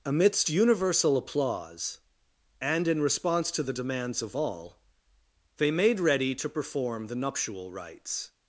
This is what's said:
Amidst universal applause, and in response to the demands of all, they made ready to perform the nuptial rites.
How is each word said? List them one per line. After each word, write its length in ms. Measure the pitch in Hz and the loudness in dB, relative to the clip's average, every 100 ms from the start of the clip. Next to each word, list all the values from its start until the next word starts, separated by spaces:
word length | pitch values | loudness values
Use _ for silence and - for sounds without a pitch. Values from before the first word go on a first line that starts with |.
Amidst 460 | 143 147 196 - - | 0 4 4 4 0
universal 680 | 160 233 202 185 160 160 139 | 4 4 4 2 2 2 2
applause, 800 | - 143 131 98 82 85 - - _ _ _ _ _ _ | 0 -2 0 -2 -8 -10 -10 -10 _ _ _ _ _ _
and 300 | 135 165 170 | -2 0 2
in 140 | 156 | 2
response 480 | 147 - 175 170 160 | 2 0 0 0 0
to 120 | - | -4
the 120 | 131 | -4
demands 480 | 123 127 127 123 117 | -4 -4 -4 -4 -6
of 120 | 110 | -6
all, 440 | 123 147 87 85 _ _ _ _ _ _ _ _ - | -2 -4 -4 -12 _ _ _ _ _ _ _ _ 0
they 120 | 151 | 2
made 300 | 160 214 214 | 4 4 4
ready 340 | 170 135 131 131 | 4 4 2 -2
to 120 | 151 | -4
perform 600 | 151 - 143 123 113 110 | -4 -4 -2 -2 -4 -4
the 80 | 123 | -4
nuptial 540 | 135 135 - 98 92 | -2 -2 -6 -6 -8
rites. 600 | 92 85 82 - - - _ | -10 -12 -14 -10 -8 -10 _